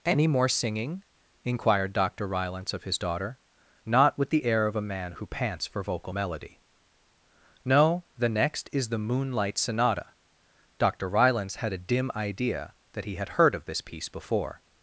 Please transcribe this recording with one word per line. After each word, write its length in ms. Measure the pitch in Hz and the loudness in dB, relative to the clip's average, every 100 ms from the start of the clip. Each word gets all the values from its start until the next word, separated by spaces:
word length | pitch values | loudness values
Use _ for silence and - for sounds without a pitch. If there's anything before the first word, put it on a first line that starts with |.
'Any 240 | - 143 160 | 2 4 4
more 220 | 135 127 | 4 2
singing?' 540 | - 117 107 127 190 _ _ _ _ | 2 -2 -2 -4 -8 _ _ _ _
inquired 500 | 123 120 - 101 95 | -4 0 4 4 2
Doctor 340 | 101 92 - 101 | 0 0 -2 -4
Rylance 460 | 92 92 92 95 | -2 -4 -6 -8
of 120 | 92 | -8
his 120 | 98 90 | -6 -4
daughter, 400 | 92 87 101 131 _ _ _ _ | -2 -4 -6 -10 _ _ _ _
not 320 | - 117 139 - | 0 4 4 2
with 140 | 139 | 0
the 140 | 156 | 0
air 200 | 120 113 | 2 2
of 100 | 107 | 2
a 60 | 107 | -2
man 320 | 104 95 90 | -4 -6 -6
who 140 | - 107 | -8 -10
pants 400 | - 117 87 - | -4 -4 -4 -8
for 160 | 104 | -6
vocal 300 | 98 90 - | -4 -6 -4
melody. 500 | 95 98 78 - - _ _ _ _ _ _ _ _ _ _ | -4 -4 -6 -10 -20 _ _ _ _ _ _ _ _ _ _
'No, 400 | 127 139 156 175 - - | 2 6 6 2 -6 -2
the 120 | 117 | 0
next 400 | 107 139 - - | 2 0 -2 -4
is 180 | 143 113 | -2 0
the 100 | 113 | -2
"Moonlight 600 | 107 127 135 120 101 - | 0 0 0 0 0 -2
Sonata."' 540 | - 110 123 95 - _ _ _ _ _ _ _ | -2 2 2 0 -6 _ _ _ _ _ _ _
Doctor 300 | 101 - 92 | 0 0 0
Rylance 480 | 104 127 117 95 - | 4 4 4 -4 -6
had 160 | 113 | -4
a 120 | 92 | -4
dim 280 | 90 123 131 | -2 -2 0
idea 600 | 107 104 95 120 78 73 _ _ | -4 -6 -2 -2 -2 -6 _ _
that 120 | 107 | -10
he 120 | 104 90 | -8 -6
had 140 | 98 | -4
heard 240 | - 160 | 4 4
of 100 | 104 | 4
this 160 | - - | -6 -8
piece 260 | - 82 - | -8 -12 -10
before. 540 | - - 110 78 - _ _ | -12 -2 -2 -2 -8 _ _